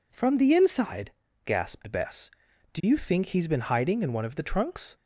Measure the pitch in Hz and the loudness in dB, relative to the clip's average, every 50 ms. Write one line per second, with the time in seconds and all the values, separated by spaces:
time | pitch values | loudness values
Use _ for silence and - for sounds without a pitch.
0 | _ _ _ - 247 254 285 262 269 262 311 359 381 359 - - 220 - - 90 | _ _ _ 0 0 2 4 4 4 6 6 6 6 4 4 0 -2 -2 -4 -10
1 | 104 - _ _ _ _ _ _ _ - 107 92 85 - - _ - 104 - 90 | -10 -10 _ _ _ _ _ _ _ -2 0 0 -2 -4 -10 _ -12 -6 -4 -4
2 | - - - - - - _ _ _ _ _ _ _ _ _ 165 175 208 285 302 | -4 -4 -6 -14 -14 -16 _ _ _ _ _ _ _ _ _ -2 2 2 2 2
3 | - - 175 180 190 - - 185 165 160 156 127 113 - 127 120 123 160 208 240 | 2 0 0 0 0 0 -2 -2 0 0 -2 -2 0 0 0 0 2 0 0 0
4 | 202 135 117 110 110 113 - - 151 - - 185 233 339 - - - - - _ | -2 -2 -2 -4 -4 -4 -6 -8 -4 -2 0 0 -2 -2 -6 -12 -14 -14 -18 _
5 | _ | _